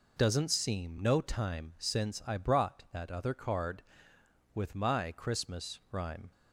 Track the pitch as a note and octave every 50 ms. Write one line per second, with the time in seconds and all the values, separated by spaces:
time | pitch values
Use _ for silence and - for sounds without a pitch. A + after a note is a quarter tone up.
0 | _ _ _ - B2 A2 G#2+ C#3 D#3+ D3+ - - - - G#2+ F#2+ F2 E2+ E2 E2
1 | F#2+ A2+ C3 D#3+ - - - - A2+ F#2+ F2 D#2+ D#2+ D#2+ - - - - - A2+
2 | G#2+ G#2+ G#2 - - - A2 F#2+ F#2 C3+ C3 C#3+ G#2+ F2+ - - - - - F2
3 | E2+ - F2+ F2 - B2 C3 - - B2 G#2 F2+ E2+ E2+ F2 - - - - -
4 | - - - - - _ _ _ _ _ _ G#2+ G2+ - - G2 G2+ A#2 C3+ A#2+
5 | F2 E2 E2 - - B2 A#2 - - - F2+ E2+ - - - - _ _ - F#2+
6 | F2 E2+ D#2 E2+ F#2 F#2 _ _ _ _